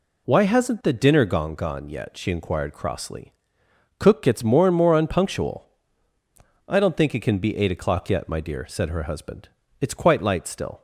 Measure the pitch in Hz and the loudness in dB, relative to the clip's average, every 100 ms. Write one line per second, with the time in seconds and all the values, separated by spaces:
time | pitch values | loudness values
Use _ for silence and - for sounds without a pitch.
0 | _ _ - 147 202 247 247 220 175 120 | _ _ 2 2 4 2 0 -2 -2 2
1 | 139 151 101 90 78 80 85 69 73 71 | 4 4 2 0 -4 -4 -6 -6 -10 -12
2 | 52 - - 87 - 80 73 - 78 - | -12 -8 -6 -6 -4 -4 -4 -6 -8 -8
3 | - - - _ _ _ _ _ _ _ | -12 -14 -18 _ _ _ _ _ _ _
4 | 190 220 139 113 113 135 185 170 170 156 | 4 4 0 0 2 4 4 4 4 4
5 | 160 - 190 - 73 - _ _ _ _ | 2 0 -2 -2 -4 -6 _ _ _ _
6 | _ _ _ _ _ _ - 190 196 - | _ _ _ _ _ _ -2 0 2 2
7 | 151 120 120 101 107 - 101 90 - 90 | 0 0 0 0 -2 0 -2 0 -2 -2
8 | - 95 - 80 80 67 - - 82 85 | 0 -4 -2 -6 -6 -10 -8 -6 -4 -4
9 | 78 78 - - - _ _ _ 139 - | -6 -8 -10 -16 -20 _ _ _ -8 0
10 | 175 143 104 90 - - - - | 2 4 0 -2 -6 -10 -10 -10